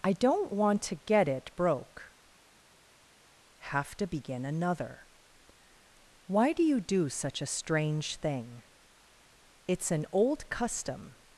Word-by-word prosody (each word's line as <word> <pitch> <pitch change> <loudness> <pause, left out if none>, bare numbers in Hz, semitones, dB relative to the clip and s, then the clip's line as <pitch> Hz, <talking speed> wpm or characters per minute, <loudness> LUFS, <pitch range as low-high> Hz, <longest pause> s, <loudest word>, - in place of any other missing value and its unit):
I 190 +1 +4
don't 290 - +3
want 205 0 +3
to 195 - -3
get 205 +4 +4
it 130 -2 -3
broke, 170 -7 0 1.7
have 140 0 -2
to 205 - -2
begin 130 -6 -6
another." 165 +3 -3 1.2
"Why 220 - +4
do 340 0 +2
you 290 -7 +4
do 180 -4 +1
such 135 +3 -4
a 145 - -4
strange 155 +1 0
thing?" 120 -6 -5 1.0
"It's 180 +1 0
an 155 -3 0
old 240 +10 +2
custom. 240 0 -4
175 Hz, 120 wpm, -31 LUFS, 145-210 Hz, 1.7 s, I